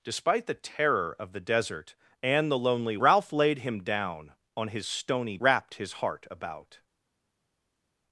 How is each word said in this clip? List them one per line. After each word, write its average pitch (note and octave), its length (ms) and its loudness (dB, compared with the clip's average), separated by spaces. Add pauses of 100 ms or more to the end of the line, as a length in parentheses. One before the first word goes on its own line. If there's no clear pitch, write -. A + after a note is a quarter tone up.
Despite F#3 440 -2
the D3+ 80 -4
terror C3 640 0
of F#2+ 120 -10
the G2 80 -8
desert G2+ 560 -2 (280)
and D3 280 2
the C3+ 60 2
lonely A#2+ 400 0
Ralph E3 340 6
laid D3 280 2
him A2+ 240 -4
down F2 500 -4 (240)
on A2 120 -4
his G#2 180 -8
stony A#2+ 520 -4
wrapped B2+ 360 4
his G2 180 -8
heart - 380 -6
about. E2 500 -12 (1300)